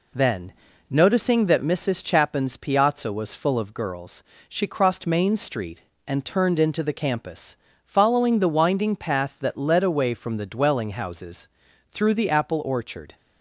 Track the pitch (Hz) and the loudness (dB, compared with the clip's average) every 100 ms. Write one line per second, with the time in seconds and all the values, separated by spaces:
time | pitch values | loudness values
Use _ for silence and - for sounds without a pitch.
0 | _ 127 131 95 90 _ _ _ _ 139 | _ 0 0 0 -8 _ _ _ _ 4
1 | 185 226 - 233 196 151 147 180 - 180 | 4 4 2 2 4 2 2 -2 -2 -4
2 | - 165 147 143 131 - - 135 143 - | 2 2 2 0 -4 -4 -2 2 2 0
3 | 117 104 107 - 147 123 104 110 104 90 | -6 -6 -8 -4 -2 0 -4 -6 -6 -6
4 | 90 - _ - _ - 202 - 190 185 | -14 -20 _ -20 _ -6 -6 2 0 2
5 | 170 165 190 214 - - 87 85 _ _ | -2 2 2 0 -4 -8 -8 -10 _ _
6 | - 139 - 190 185 165 156 151 147 - | -6 -6 -2 0 2 2 2 0 -4 -2
7 | 143 117 92 82 - - _ _ _ 196 | -2 -2 -6 -16 -20 -20 _ _ _ 2
8 | 214 247 247 226 185 156 165 190 214 202 | 4 4 2 2 2 4 2 2 -2 -2
9 | - 139 135 _ 131 110 143 170 190 147 | -2 -2 -2 _ -4 -2 2 2 2 0
10 | 127 117 120 110 101 113 143 135 107 101 | 0 -2 -4 -6 -6 0 0 2 -2 -6
11 | 95 87 87 87 - _ _ _ _ - | -8 -8 -14 -16 -20 _ _ _ _ -2
12 | 214 214 196 151 147 160 135 127 110 - | 0 2 2 0 0 -4 -2 -4 -4 -14
13 | 76 _ _ _ | -16 _ _ _